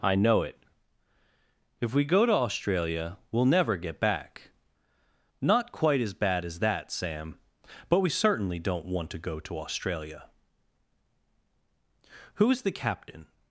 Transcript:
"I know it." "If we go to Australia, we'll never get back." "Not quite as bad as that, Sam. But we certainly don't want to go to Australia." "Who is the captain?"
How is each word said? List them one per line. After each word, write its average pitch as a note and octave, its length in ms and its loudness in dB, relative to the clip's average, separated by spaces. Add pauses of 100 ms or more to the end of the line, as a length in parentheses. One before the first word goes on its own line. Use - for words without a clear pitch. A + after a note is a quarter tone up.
"I F#2+ 140 4
know G2+ 280 4
it." - 140 -8 (1200)
"If A#2 140 -2
we C#3+ 100 4
go F3 220 4
to A#3+ 60 2
Australia, F2 840 0 (140)
we'll A#2+ 140 2
never C3 320 2
get E2 220 -8
back." - 520 -4 (880)
"Not G#3+ 320 0
quite D3 300 2
as G#2 120 -2
bad F2+ 320 0
as E2+ 140 -8
that, F#2+ 320 -2
Sam. D#2+ 480 -6 (500)
But F#3 100 4
we F#3 100 2
certainly G#2 500 0
don't F2 260 -2
want F2 260 -4
to - 60 -8
go D#2+ 220 -6
to D#2+ 180 -8
Australia." D#2 720 -8 (2000)
"Who A#3 160 4
is B3+ 120 -2
the G3 80 -2
captain?" - 560 -6 (240)